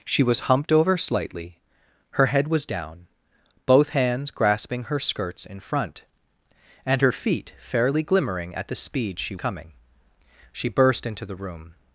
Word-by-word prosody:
She 140 - +2
was 120 -2 +2
humped 135 +4 +2
over 160 +4 +5
slightly, 85 - -1 0.5
her 135 0 +4
head 140 +2 +1
was 155 -2 0
down, 85 - -8 0.6
both 135 +3 +6
hands 135 -1 -1
grasping 110 +3 0
her 145 +1 -3
skirts 90 -9 -2
in 100 -2 -14
front, 95 - -5 0.8
and 135 0 +1
her 130 -2 +6
feet - - -4
fairly 135 +6 0
glimmering 95 - -1
at - - -6
the - - -6
speed 105 -9 +1
she - - -4
coming. 80 - -7 0.8
She - - -4
burst 130 -2 +3
into 115 0 -6
the 100 -1 -10
room. 85 -3 -12
125 Hz, 155 wpm, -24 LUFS, 95-140 Hz, 0.8 s, both